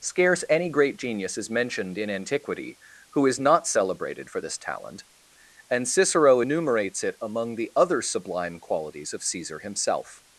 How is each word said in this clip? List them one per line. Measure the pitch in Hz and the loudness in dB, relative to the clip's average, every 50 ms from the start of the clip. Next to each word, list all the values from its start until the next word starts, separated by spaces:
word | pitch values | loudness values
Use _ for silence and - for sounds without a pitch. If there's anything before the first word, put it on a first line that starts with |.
Scarce | - - - - 180 180 180 175 - - | -8 -4 0 2 4 4 4 2 2 0
any | 151 160 175 | 2 2 2
great | 175 147 147 143 139 - | 0 4 4 4 4 2
genius | - - 123 113 104 95 90 - | -4 -4 -4 -4 -2 -4 -4 -4
is | 113 101 101 | -6 -6 -2
mentioned | 113 117 123 123 - 117 101 92 90 | -2 -2 0 0 -2 -4 -6 -4 -4
in | 101 107 104 | -6 -4 -4
antiquity, | 101 98 95 - 139 143 - - 90 - - - - _ - - - - - _ | -4 -6 -4 -4 -4 -4 -2 -4 -6 -6 -6 -12 -12 _ -20 -20 -20 -20 -20 _
who | - 151 139 | 2 4 4
is | 131 120 107 | 4 4 4
not | 135 143 160 170 - | 4 6 6 6 4
celebrated | - - 113 98 95 90 78 - 71 73 - 67 - | 2 2 2 2 2 0 -4 -6 -8 -8 -8 -12 -8
for | - - | -8 -8
this | - 76 - - | -6 -6 -10 -8
talent; | - - 67 - - 53 - - - _ _ _ _ _ _ _ - _ _ - - _ | -8 -8 -8 -8 -10 -14 -16 -16 -18 _ _ _ _ _ _ _ -20 _ _ -20 -6 _
and | 127 123 123 - | -2 -2 -2 0
Cicero | - 190 190 - - 175 151 139 127 123 | 2 2 2 4 4 6 8 8 8 6
enumerates | 117 131 147 165 165 143 117 110 101 95 - - - | 4 2 0 0 0 0 0 0 0 -2 -4 -4 -4
it | - - _ | -4 -4 _
among | 117 107 107 113 113 117 117 | -8 -6 -4 -4 -4 -4 -4
the | 107 113 - _ | -6 -6 -2 _
other | - 175 175 175 120 | 2 4 4 2 -2
sublime | 104 - - 107 90 98 87 90 87 87 85 82 | -2 -2 -4 -4 -4 -4 -4 -4 -4 -4 -6 -12
qualities | - - 101 82 78 76 - 73 76 - | -6 -4 -4 -4 -4 -6 -10 -12 -10 -10
of | - 98 | -10 -6
Caesar | - - - 90 80 - 78 78 | -6 -6 -6 -6 -8 -8 -10 -10
himself. | - 104 101 - - 123 95 67 - - - - _ _ _ | -10 -8 -6 -4 -2 -2 -2 -2 -4 -12 -20 -20 _ _ _